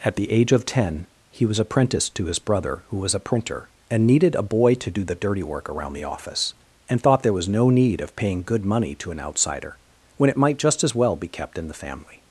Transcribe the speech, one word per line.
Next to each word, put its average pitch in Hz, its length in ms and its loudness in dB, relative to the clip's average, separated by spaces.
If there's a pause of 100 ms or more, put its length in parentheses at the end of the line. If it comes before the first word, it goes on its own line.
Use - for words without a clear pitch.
At 107 120 -2
the 101 160 -2
age 113 200 4
of 123 140 4
ten, 87 400 -2 (240)
he - 160 -2
was 107 140 0
apprenticed 120 560 0
to 95 100 -4
his 82 140 -4
brother, 92 480 -2
who 98 100 -6
was 98 160 -2
a 101 60 -2
printer, - 500 -4 (180)
and 113 200 4
needed 151 260 6
a - 80 -2
boy 113 320 4
to 127 160 -2
do 98 140 -4
the 87 100 -4
dirty 98 300 -2
work 73 260 -8
around 73 240 -8
the 73 120 -10
office, - 500 -6 (340)
and 120 100 0
thought 135 220 6
there 117 100 2
was 92 160 -2
no 110 220 2
need 127 320 4
of 76 140 -10
paying 95 260 -2
good 101 240 -4
money 101 300 -2
to - 160 -10
an 78 80 -10
outsider, 73 580 -6 (400)
when 139 140 4
it 135 100 0
might 143 160 2
just 151 260 0
as 131 120 -2
well 117 200 2
be 82 120 -8
kept - 320 -10
in 82 80 -8
the - 160 -12
family. 67 360 -14 (120)